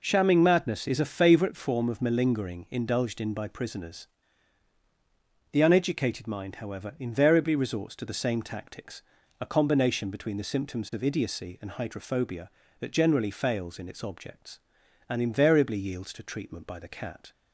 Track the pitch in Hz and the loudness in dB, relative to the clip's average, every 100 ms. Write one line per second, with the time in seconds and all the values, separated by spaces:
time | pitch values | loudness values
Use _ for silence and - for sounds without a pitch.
0 | - 196 190 175 175 175 - 107 - 135 | 2 2 6 6 6 4 2 -6 -2 -2
1 | 143 - 175 165 185 - - 120 117 110 | -2 4 8 8 6 -2 -2 0 0 0
2 | 120 120 127 110 92 87 87 123 117 123 | 0 2 2 2 -2 -8 -6 -4 0 0
3 | 120 - 107 107 107 - 120 104 85 - | 0 -2 -4 -4 -6 -6 -6 -6 -10 -14
4 | - _ _ _ _ _ _ _ _ _ | -20 _ _ _ _ _ _ _ _ _
5 | _ _ _ _ _ 139 156 180 180 165 | _ _ _ _ _ 4 6 6 4 -2
6 | 127 113 110 101 95 - 104 98 101 - | -2 -4 -8 -6 -8 -10 -8 -8 -10 -8
7 | 123 113 147 165 156 151 127 110 - - | -6 4 6 6 4 -2 -2 -4 -8 -12
8 | 110 - 127 117 - 107 - - - - | -8 -4 -2 -2 -4 -10 -12 -20 -18 -20
9 | _ _ _ _ - 156 151 143 127 - | _ _ _ _ -2 0 2 4 2 0
10 | 101 101 113 101 104 139 139 120 104 107 | -6 -6 -6 -6 -4 -4 -4 -6 -6 -4
11 | 131 147 107 - 90 90 101 - 117 104 | -2 -2 -4 -4 -10 -12 -12 -8 -8 -8
12 | - 127 123 87 82 _ _ _ - - | -4 -4 -2 -6 -12 _ _ _ -4 2
13 | 160 147 107 - 131 107 87 - 90 - | 4 2 0 -2 -2 -2 -6 -10 -14 -10
14 | 101 87 - - - - _ _ _ _ | -10 -10 -16 -16 -20 -20 _ _ _ _
15 | _ 120 120 113 151 160 127 107 98 90 | _ -2 0 4 6 6 4 -2 -4 -6
16 | 95 - - 113 - 85 82 87 85 - | -10 -14 -12 -10 -10 -12 -12 -12 -12 -10
17 | 101 - - _ _ | -10 -10 -20 _ _